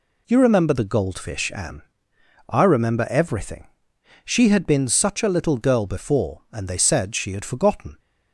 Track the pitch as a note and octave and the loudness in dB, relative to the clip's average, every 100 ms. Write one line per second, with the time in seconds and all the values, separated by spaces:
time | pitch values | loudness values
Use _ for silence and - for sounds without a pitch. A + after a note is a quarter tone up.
0 | _ _ _ A#3+ B3 G3+ D#3+ B2+ G2+ A2+ | _ _ _ 4 6 4 2 0 0 0
1 | F#2+ - - D2+ - - D#2+ B1+ _ _ | -2 -6 -10 -8 -8 -8 -12 -14 _ _
2 | _ _ _ _ - A#2 F#3+ C3 A2+ A#2 | _ _ _ _ -4 2 4 4 2 -2
3 | A2+ B2+ E3+ G#2 - - - _ _ _ | 0 0 0 -4 -8 -14 -18 _ _ _
4 | _ - - - A#3 G3+ D#3+ C#3+ C3 - | _ -20 -4 2 4 4 2 0 2 0
5 | G3+ - A3 F3 E3 C3 C3 B2 G2 F#2+ | 0 -2 -2 0 0 0 0 0 -2 -8
6 | - C#3+ E2 C#2+ _ A2+ F#2 F2+ - D3 | -2 0 0 -8 _ -12 -8 -2 0 0
7 | F#2+ - G#2+ G2 - B2+ G3+ - - - | -2 -6 -8 -8 -10 0 0 0 -16 -20
8 | _ _ _ | _ _ _